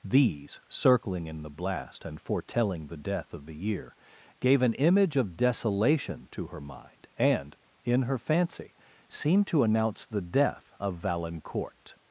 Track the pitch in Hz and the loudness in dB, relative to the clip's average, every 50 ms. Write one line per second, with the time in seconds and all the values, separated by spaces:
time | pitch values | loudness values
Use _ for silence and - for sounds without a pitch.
0 | - 95 107 139 139 104 76 71 71 - - - _ _ - - - 135 127 117 | -2 4 4 4 4 4 2 -2 -10 -14 -16 -18 _ _ -8 2 4 4 4 4
1 | - 104 92 87 82 80 80 80 76 78 73 78 90 95 92 76 64 - - - | 2 -4 -4 -4 -4 -6 -6 -8 -8 -10 -8 -6 -4 -2 -2 -4 -6 -8 -12 -12
2 | - 82 78 76 _ - 110 90 - - - 131 113 101 92 82 78 73 82 76 | -10 -10 -10 -10 _ -4 -4 -4 -4 -4 -2 -2 0 0 -2 -4 -8 -10 -10 -8
3 | 73 98 98 90 82 _ - 78 71 78 78 76 92 107 104 80 - - - _ | -6 -4 -4 -4 -6 _ -12 -12 -12 -12 -10 -6 -4 -2 -2 -4 -6 -12 -18 _
4 | _ - - - - - _ _ - 127 139 127 127 120 110 - 139 165 185 202 | _ -20 -20 -20 -20 -20 _ _ 2 4 4 4 4 2 2 2 2 4 4 4
5 | 202 170 - 139 120 95 85 82 120 123 123 - - 113 101 98 107 127 160 147 | 2 2 2 0 0 0 0 2 2 2 2 0 -2 0 2 4 4 4 2 2
6 | - - 80 - - - - - 85 - 85 78 71 71 69 58 60 - - _ | -2 -6 -8 -10 -10 -12 -8 -8 -8 -6 -8 -10 -10 -10 -10 -12 -16 -20 -20 _
7 | - _ _ - 117 143 - 82 69 71 - _ _ _ _ _ _ 123 120 131 | -20 _ _ 2 4 4 4 2 -2 -10 -16 _ _ _ _ _ _ 2 2 2
8 | 131 120 139 120 _ - 156 170 180 170 - - - - _ _ _ - - _ | 2 0 -2 -4 _ 0 2 2 2 0 -2 -12 -14 -16 _ _ _ -20 -20 _
9 | _ _ - - - 147 180 202 202 - - 151 120 107 107 113 110 110 104 - | _ _ -12 -2 0 4 4 4 4 4 4 4 4 4 4 4 2 0 -2 -4
10 | - _ 113 104 90 85 92 135 143 107 - - _ _ _ _ 101 98 90 85 | -10 _ -4 -4 -4 0 2 2 2 2 0 -6 _ _ _ _ -4 -4 -4 -2
11 | 85 95 87 85 85 82 85 80 - - - 110 - - _ _ _ - - _ | -2 -2 -2 0 -2 -4 -6 -8 -10 -4 -4 -4 -4 -4 _ _ _ -20 -20 _
12 | _ _ | _ _